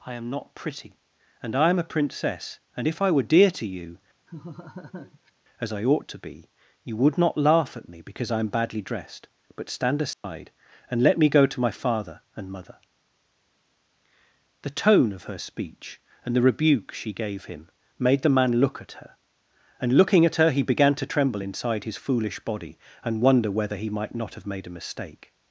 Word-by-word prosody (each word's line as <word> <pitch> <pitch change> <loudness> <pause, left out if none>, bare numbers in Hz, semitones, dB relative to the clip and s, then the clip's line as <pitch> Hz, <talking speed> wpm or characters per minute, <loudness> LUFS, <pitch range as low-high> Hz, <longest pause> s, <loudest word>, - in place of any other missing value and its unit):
"I 125 - -9
am 120 0 -8
not 140 +3 -8
pretty, - - -10 0.4
and 115 - -6
I 155 +5 +5
am 180 0 +2
a 165 - -4
princess, 145 -4 -3 0.2
and - - -3
if 160 +4 -3
I 195 -1 +3
were 140 -5 +3
dear 185 +8 +7
to 115 -10 -6
you, 85 -2 -11 1.6
as 115 -2 -5
I 105 0 -5
ought 140 +5 +2
to - - -11
be, - - -15 0.3
you 110 - -8
would 140 +4 +3
not 175 -1 +2
laugh 155 -1 +3
at 115 - -13
me 85 -1 -17
because 120 +7 -7
I 110 - 0
am 110 - -1
badly 110 0 -3
dressed, - - -9 0.3
but - - -10
stand 135 +4 -1
aside, 150 - -8 0.4
and 120 -1 -1
let 125 - +5
me 155 -2 +5
go 140 -1 +7
to 135 - -9
my 120 -2 +1
father 110 0 -4
and 95 -3 -10
mother." 95 -2 -13 1.8
The 145 - -6
tone 150 - +4
of 95 -2 -12
her - - -9
speech, - - -10 0.3
and 120 - -3
the 125 - +4
rebuke 135 -1 +3
she 110 - -7
gave 100 -2 -6
him, 80 -2 -13 0.3
made 130 +2 +2
the 155 - +4
man 130 -3 +3
look 135 0 +1
at - - -15
her; - - -19 0.7
and 125 +3 +2
looking 190 -3 +7
at - - -4
her, 160 0 +5
he 140 0 +1
began 140 +2 +4
to - - -5
tremble 135 -8 0
inside 105 +3 -4
his 110 - -6
foolish 115 -6 -2
body, 85 -8 -8 0.3
and 115 -1 -3
wonder 125 -4 +5
whether 105 0 -3
he 110 +2 -5
might 105 0 -5
not 115 -2 -6
have - - -15
made 95 -2 -7
a 90 - -12
mistake. 85 - -11
120 Hz, 195 wpm, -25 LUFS, 105-145 Hz, 1.8 s, dear